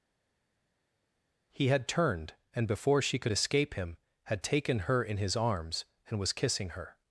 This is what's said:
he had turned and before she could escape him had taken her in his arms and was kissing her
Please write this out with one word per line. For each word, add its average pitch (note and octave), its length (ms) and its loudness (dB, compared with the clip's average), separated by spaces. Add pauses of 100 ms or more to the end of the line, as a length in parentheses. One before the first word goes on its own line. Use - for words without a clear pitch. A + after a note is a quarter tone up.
(1500)
he C#3 140 2
had C3 220 2
turned G2 460 0 (180)
and A#2 140 0
before C#3 340 4
she - 180 -2
could A2 140 0
escape C#3+ 440 0
him F2 240 -6 (280)
had G#2 180 -4
taken C#3+ 380 0
her B2 220 0
in G#2 140 -4
his G2 200 0
arms F2+ 480 -2 (240)
and G#2+ 100 -2
was F#2+ 140 -2
kissing G#2+ 380 -2
her - 280 -12 (120)